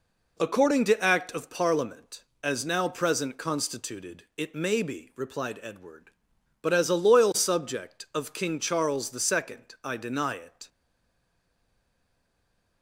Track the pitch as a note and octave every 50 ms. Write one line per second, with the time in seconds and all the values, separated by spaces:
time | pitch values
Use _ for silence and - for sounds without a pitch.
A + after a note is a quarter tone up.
0 | _ _ _ _ _ _ _ _ E3 D#3 - A#3+ C#4 D4 D4 C4+ A3+ F#3 A3 -
1 | F#3 F#3 F#3 F3+ F3+ - - D#3+ - - - - F3+ E3+ E3 D3+ C3 G#2 G#2+ -
2 | - _ - - _ _ _ _ - C#3+ C#3 A#2+ C3 D#3 E3+ F3+ F#3 E3+ - -
3 | F3 E3+ D3+ A#2+ C#3+ C3 B2 - - D#3+ D#3 C#3+ - - - A2+ - - A#2 G2
4 | F#2 F2 E2+ F2 - _ _ - D#3 D#3 - D3+ E3 F#3 G#3+ A#3 G3+ D3 A2+ E2
5 | - - _ - C3 C3 - C#3+ C3 A#2+ A2 G2+ A2+ A2+ G2+ F#2+ F#2 E2+ D#2+ D#2
6 | _ - _ _ _ _ _ _ _ _ _ _ - D#3+ F3 F3 E3+ D3+ F3+ E3+
7 | F3 G#3 A#3 B3 A3+ G#3 - - - - F3 E3+ D3 A2+ B2+ G#2+ F2+ - _ _
8 | - _ - D#3 C#3 - - - F#3+ E3+ D#3+ D3 - - F3 E3 D#3+ D3+ C#3+ C3+
9 | B2 - B2 B2 - - F#3+ E3 - - - - - _ - _ - C3+ B2+ A2+
10 | A2 A#2+ B2+ C#3+ D3 C3+ A2 F2+ E2 E2+ _ _ - - _ _ _ _ _ _
11 | _ _ _ _ _ _ _ _ _ _ _ _ _ _ _ _ _ _ _ _
12 | _ _ _ _ _ _ _ _ _ _ _ _ _ _ _ _